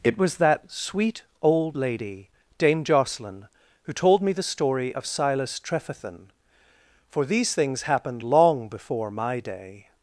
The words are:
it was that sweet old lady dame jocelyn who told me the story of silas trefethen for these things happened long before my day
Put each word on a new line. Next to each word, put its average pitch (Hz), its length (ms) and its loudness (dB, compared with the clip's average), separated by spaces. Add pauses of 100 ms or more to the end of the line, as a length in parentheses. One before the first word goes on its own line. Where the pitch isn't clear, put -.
it 226 140 2
was 185 200 0
that 156 340 2
sweet - 520 -4 (200)
old 160 340 2
lady 113 560 -6 (260)
dame 156 280 4
jocelyn 107 640 0 (360)
who 165 100 -10
told 185 300 4
me 196 80 2
the 190 120 -4
story 131 520 -2
of - 140 -10
silas 139 520 -2
trefethen 101 720 -8 (800)
for 147 160 -2
these 160 300 0
things 135 300 0
happened 123 400 -2
long 143 440 4
before 110 440 -6
my 120 280 -4
day 98 460 -12 (160)